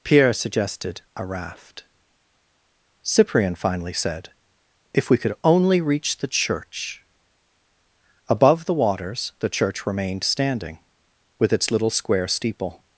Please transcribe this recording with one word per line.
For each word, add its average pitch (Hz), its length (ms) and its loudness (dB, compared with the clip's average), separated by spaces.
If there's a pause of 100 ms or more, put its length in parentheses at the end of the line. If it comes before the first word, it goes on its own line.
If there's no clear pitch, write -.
Pierre 139 300 6
suggested - 680 -4 (160)
a 101 80 -6
raft. 90 600 -12 (1160)
Cyprien 104 540 2
finally 90 360 -4
said: 82 360 -6 (640)
"If - 160 0
we 123 80 8
could 104 260 -4
only 180 380 4
reach 147 360 -2
the 139 100 -6
church!" - 800 -6 (1200)
Above 139 380 4
the 180 80 -2
waters 104 680 -2
the 107 100 -2
church - 380 -2
remained 95 360 -4
standing, 110 560 -4 (600)
with 107 120 2
its - 200 -2
little 110 200 0
square 92 360 -2
steeple. - 560 -6 (140)